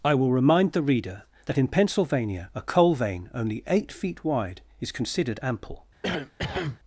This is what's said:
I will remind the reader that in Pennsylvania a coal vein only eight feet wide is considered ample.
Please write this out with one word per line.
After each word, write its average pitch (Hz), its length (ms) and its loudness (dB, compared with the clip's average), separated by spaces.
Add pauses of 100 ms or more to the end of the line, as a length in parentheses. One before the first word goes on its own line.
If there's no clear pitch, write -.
I 147 120 4
will 131 160 4
remind 156 400 4
the 175 100 0
reader 113 420 0 (220)
that - 140 0
in 131 100 4
Pennsylvania 131 880 0
a - 60 -8
coal 175 340 4
vein 101 400 -4
only 110 320 -4
eight - 260 -2
feet - 320 -8
wide 110 380 -2 (180)
is 113 120 -8
considered 120 500 -4
ample. - 440 -6 (1000)